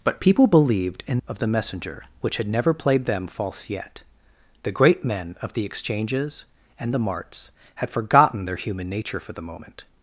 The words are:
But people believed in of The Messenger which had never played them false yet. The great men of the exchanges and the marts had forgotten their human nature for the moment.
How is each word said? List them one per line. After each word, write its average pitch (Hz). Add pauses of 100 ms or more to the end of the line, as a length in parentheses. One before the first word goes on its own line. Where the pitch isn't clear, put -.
But -
people 196
believed 120
in 123
of -
The 113
Messenger 104 (160)
which -
had 107
never 120
played 135
them 98
false -
yet. - (600)
The 101
great 143
men 92
of 110
the 110
exchanges 117 (340)
and 120
the 135
marts 95 (260)
had -
forgotten 117
their 90
human 92
nature 98
for -
the 82
moment. 85 (180)